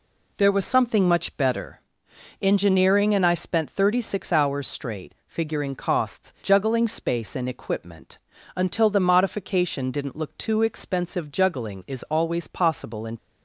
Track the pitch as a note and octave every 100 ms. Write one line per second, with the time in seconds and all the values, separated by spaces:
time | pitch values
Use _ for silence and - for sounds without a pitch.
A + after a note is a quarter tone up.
0 | _ _ _ - G3+ G3 - C4 B3 G#3+
1 | F3+ E3+ - - C3+ G#2 D2+ - _ _
2 | _ - - - G3 G3+ G3+ F#3 F#3 G3+
3 | G#3 G3+ F3+ F3 - E3 D3+ - G3+ A#3+
4 | G#3+ F#3+ - E3 C#3+ C#3+ C#3 - B2+ G2+
5 | E2 _ _ - D#3 D3+ C#3 C3 - C#3
6 | A2 - - _ - G3 G#3 A3+ A#3 -
7 | - B2 A2 C#3 B2 B2 - F3 F2 E2
8 | - - _ - - - F#3 - G#3+ G3
9 | F3+ F3+ F#3 - - F#3 F3 - C3 C#3
10 | C3+ - D3+ - - A3 A3 - - F3+
11 | F3+ F3+ D3+ - F#3+ D3 A2+ F#2+ F#2 C3
12 | - D#3 E3 E3+ - - E3+ D#3 A#2 A2
13 | A2+ A2+ _ _